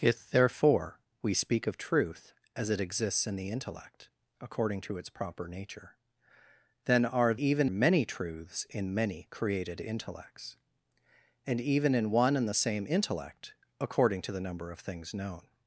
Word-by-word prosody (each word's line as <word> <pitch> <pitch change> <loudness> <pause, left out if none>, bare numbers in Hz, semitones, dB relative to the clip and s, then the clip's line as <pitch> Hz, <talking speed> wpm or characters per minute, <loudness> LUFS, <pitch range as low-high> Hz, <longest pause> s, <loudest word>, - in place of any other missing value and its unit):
If 115 0 +2
therefore 125 +4 +4 0.2
we - - 0
speak - - +3
of - - -2
truth, - - -1 0.2
as 110 -2 -2
it 105 -2 +1
exists 100 +4 +2
in 100 - -4
the 95 +1 -6
intellect, 130 +4 -9 0.3
according 105 -4 -3
to 100 0 -7
its 90 - -8
proper 85 0 -8
nature, 95 +3 -12 0.9
then 125 -1 +5
are 120 -1 +3
even 145 +2 +2
many 135 - +4
truths 80 -4 -4
in 95 -2 -5
many 110 -3 -2
created 95 -5 -4
intellects; 110 -1 -9 0.9
and 125 -3 -1
even 145 +2 +2
in 110 -3 +1
one 125 +5 +4
and 120 -4 0
the 100 - -3
same 105 -5 +3
intellect, 200 - -2 0.3
according 110 -8 +2
to - - -6
the 95 - -5
number 85 -2 -7
of 85 - -13
things 85 -4 -9
known. 95 -4 -8
110 Hz, 155 wpm, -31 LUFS, 95-125 Hz, 0.9 s, then